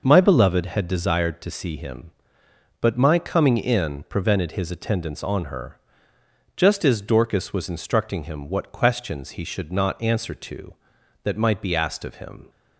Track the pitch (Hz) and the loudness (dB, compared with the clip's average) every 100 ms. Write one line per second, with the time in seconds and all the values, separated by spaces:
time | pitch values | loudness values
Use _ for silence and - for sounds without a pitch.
0 | 127 160 185 160 98 87 85 - 87 90 | 8 8 8 6 6 4 0 -4 -2 -2
1 | 87 85 85 82 87 - 87 73 71 62 | 0 0 0 -2 -10 -8 -8 -6 -8 -12
2 | - _ _ _ _ _ _ _ 117 123 | -16 _ _ _ _ _ _ _ 0 4
3 | 139 170 - 170 147 120 110 110 78 71 | 2 2 0 2 4 2 2 0 0 -4
4 | - 104 98 101 85 - 82 87 - 95 | -4 -2 2 0 0 -4 -6 -6 -4 -2
5 | 80 76 87 101 76 67 64 - _ _ | -2 -6 -4 -4 -4 -8 -10 -14 _ _
6 | _ _ _ _ _ - 185 208 151 110 | _ _ _ _ _ 2 2 4 0 0
7 | 101 113 113 98 - 98 85 85 - 113 | 2 2 4 -2 -2 -6 -4 -8 -2 -2
8 | - 90 73 73 71 95 - - 123 - | -2 -8 -6 -10 -4 -6 -6 0 0 0
9 | - 71 67 - 85 - 78 95 98 - | -8 -8 -8 -10 -8 -8 -4 -2 -2 -2
10 | 113 113 - - - - - - _ _ | -2 -2 -4 -12 -10 -12 -12 -20 _ _
11 | _ _ 104 92 113 104 95 82 80 - | _ _ -6 0 0 0 -2 -2 -2 -6
12 | 69 - - 52 - _ _ | -12 -12 -14 -14 -20 _ _